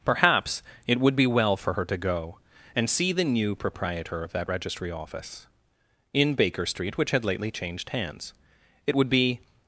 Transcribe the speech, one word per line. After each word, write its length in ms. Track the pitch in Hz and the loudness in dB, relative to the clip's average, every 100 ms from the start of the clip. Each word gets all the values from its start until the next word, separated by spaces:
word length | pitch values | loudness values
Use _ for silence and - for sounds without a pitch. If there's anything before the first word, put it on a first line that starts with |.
Perhaps 600 | - 127 180 123 - - - - - | 0 4 4 4 -2 -10 -12 -10 -2
it 120 | 123 | 4
would 160 | 131 | 4
be 120 | 135 127 | 4 4
well 280 | 120 107 | 4 4
for 180 | 98 - | 2 0
her 140 | 92 | -2
to 120 | 87 92 | -2 -2
go 420 | 92 87 82 - _ - - | 0 -2 -4 -14 _ -20 -6
and 140 | 120 113 | -2 -2
see 220 | - 180 | 0 0
the 140 | 175 | 0
new 300 | 160 120 104 | 2 2 0
proprietor 680 | 98 98 - 90 85 82 85 | -2 -4 -4 -4 -4 -6 -6
of 80 | 82 | -4
that 180 | 90 87 | -4 -4
registry 440 | 92 - - 90 | -4 -6 -6 -6
office, 560 | 80 78 - - - - _ _ _ _ _ _ | -8 -10 -12 -12 -18 -20 _ _ _ _ _ _
in 220 | 139 147 | 2 2
Baker 320 | 135 98 87 87 | 4 2 2 -4
Street, 320 | - 90 - | -4 -4 -2
which 120 | 151 | 0
had 140 | 127 | 0
lately 260 | 110 92 107 | 0 -2 -4
changed 400 | - 87 87 - | -6 -8 -8 -8
hands. 420 | 127 87 - - _ _ _ _ _ - | -6 -6 -8 -16 _ _ _ _ _ 0
It 100 | |
would 160 | 139 131 | 2 4
be 300 | 127 127 120 - _ | 4 4 0 -10 _